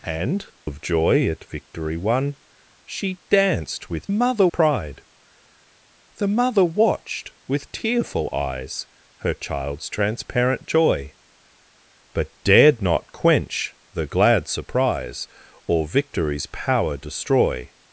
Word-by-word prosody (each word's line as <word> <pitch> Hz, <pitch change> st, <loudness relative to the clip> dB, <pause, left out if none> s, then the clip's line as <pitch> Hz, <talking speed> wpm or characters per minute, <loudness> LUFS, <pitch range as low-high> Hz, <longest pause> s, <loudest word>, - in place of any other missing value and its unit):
And, 90 Hz, -, -3 dB, 0.2 s
of 75 Hz, 0 st, -9 dB
joy 80 Hz, -2 st, +3 dB
at -, -, -5 dB
victory 80 Hz, 0 st, -7 dB
won, 125 Hz, +10 st, 0 dB, 0.5 s
She 185 Hz, -2 st, -5 dB
danced 195 Hz, -1 st, +2 dB
with -, -, -6 dB
mother 220 Hz, -2 st, +3 dB
pride. 150 Hz, -, 0 dB, 1.1 s
The 200 Hz, -, -1 dB
mother 225 Hz, -1 st, +3 dB
watched 210 Hz, +6 st, 0 dB, 0.2 s
with 140 Hz, +2 st, -3 dB
tearful 235 Hz, +1 st, -1 dB
eyes 65 Hz, 0 st, -4 dB, 0.3 s
Her -, -, -1 dB
child's 70 Hz, +2 st, -6 dB
transparent 125 Hz, +5 st, -1 dB
joy, 160 Hz, -, +2 dB, 1.0 s
But -, -, -3 dB
dared 145 Hz, -7 st, +8 dB
not 90 Hz, -3 st, 0 dB
quench -, -, +1 dB, 0.2 s
the -, -, -3 dB
glad -, -, +3 dB
surprise, -, -, -2 dB, 0.4 s
Or 80 Hz, -2 st, +1 dB
victory's 80 Hz, -, -1 dB
power 75 Hz, -2 st, -1 dB
destroy. 60 Hz, -2 st, 0 dB
125 Hz, 105 wpm, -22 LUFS, -, 1.1 s, dared